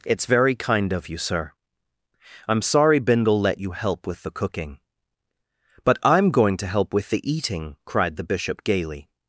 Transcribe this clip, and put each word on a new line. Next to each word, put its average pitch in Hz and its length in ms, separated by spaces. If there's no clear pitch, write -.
"It's - 200
very 127 300
kind 104 360
of 90 180
you, 82 80
sir. 82 360
I'm 110 140
sorry 151 380
Bindle 110 400
let 98 200
you 95 140
help 90 340
with 90 160
the - 80
cooking." 78 500
"But 123 180
I'm 180 280
going 107 280
to 101 80
help 98 280
with 101 160
the - 100
eating," 87 540
cried 87 320
the 87 80
bishop - 400
gaily. 80 460